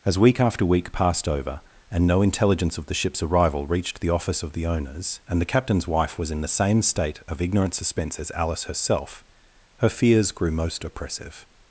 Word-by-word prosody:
As 95 -2 +1
week 120 +5 +7
after 115 -5 +2
week 90 0 +1
passed 90 -3 +1
over, 70 -3 -4 0.3
and 85 0 +2
no 90 +3 +4
intelligence 95 -4 +2
of 75 - -12
the - - -4
ship's - - -1
arrival 80 -4 +2
reached 85 +2 -2
the 85 - -2
office 85 0 -1
of 80 -4 -9
the 85 +1 -5
owners, 80 -5 -4
and 85 - 0
the 85 - -2
Captain's 115 -10 +1
wife 80 -1 0
was 85 -2 -4
in 75 0 -4
the 75 - -4
same 105 +6 +3
state 105 -9 +1
of - - -8
ignorant 95 +1 0
suspense - - -3
as - - -6
Alice - - -2
herself, - - -2 0.5
her - - +3
fears 110 -5 +4
grew 85 -2 -2
most 80 +1 -3
oppressive. - - -10
90 Hz, 200 wpm, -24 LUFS, 80-100 Hz, 0.5 s, week